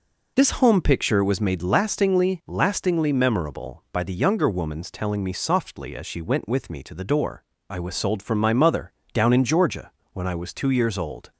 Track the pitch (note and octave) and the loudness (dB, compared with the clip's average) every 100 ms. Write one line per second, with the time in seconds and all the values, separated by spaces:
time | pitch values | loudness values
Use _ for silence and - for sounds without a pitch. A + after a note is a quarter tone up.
0 | _ _ _ - C#4 - B3 G3+ D3+ C#3 | _ _ _ 2 2 4 4 6 4 2
1 | - G2+ G2+ F#2+ G2+ F#2 F2+ C3 G#3+ - | 4 2 2 2 0 0 0 0 0 0
2 | G3 F#3 F3+ F#3 - F3+ E3 G3 F3+ E3+ | 2 4 2 -2 -6 0 0 0 -2 0
3 | D#3 C3+ B2+ G#2 D2+ C2 B1+ - _ F2+ | 0 2 2 0 -2 -8 -12 -12 _ -4
4 | F2 F2+ D3 G#3+ C#3+ F2+ D#2+ D2+ E2+ - | -4 0 0 2 0 0 -2 -4 -8 -6
5 | G#2+ G#2 F#2+ F2+ - F#3 - - C2+ B1 | -4 -2 -2 -4 -2 -2 -2 -12 -10 -10
6 | - F2 E2 C#3 - C3+ - D2+ C2 D#2 | -8 -8 -4 -4 -2 -4 -4 -10 -10 -10
7 | G2 D3 E2 A1+ _ _ _ F#2 F2 - | -2 0 -2 -6 _ _ _ -8 -6 -4
8 | G2+ G#2 - G#2+ A2 A#2 D#3+ G2 - _ | -2 -2 -2 0 2 4 2 2 -8 _
9 | _ - A#2 B2 A#2+ D#3+ D#3+ E2 - _ | _ 0 4 4 4 2 0 -2 -14 _
10 | _ G2 F#2 E2+ F2 - C3+ C3 A#2 G2 | _ -6 -4 -4 -8 -4 0 2 0 0
11 | D#2 A#1+ - | -6 -8 -14